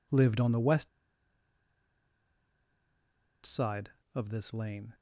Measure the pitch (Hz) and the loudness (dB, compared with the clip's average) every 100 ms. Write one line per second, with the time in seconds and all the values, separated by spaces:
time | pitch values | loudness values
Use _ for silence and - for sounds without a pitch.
0 | _ 139 127 110 120 117 123 156 - _ | _ 4 4 4 2 2 2 2 0 _
1 | _ _ _ _ _ _ _ _ _ _ | _ _ _ _ _ _ _ _ _ _
2 | _ _ _ _ _ _ _ _ _ _ | _ _ _ _ _ _ _ _ _ _
3 | _ _ _ _ - - 113 104 101 _ | _ _ _ _ -8 -4 -4 -4 -10 _
4 | _ 135 104 110 - 113 110 101 107 - | _ -8 -6 -6 -6 -8 -6 -8 -12 -18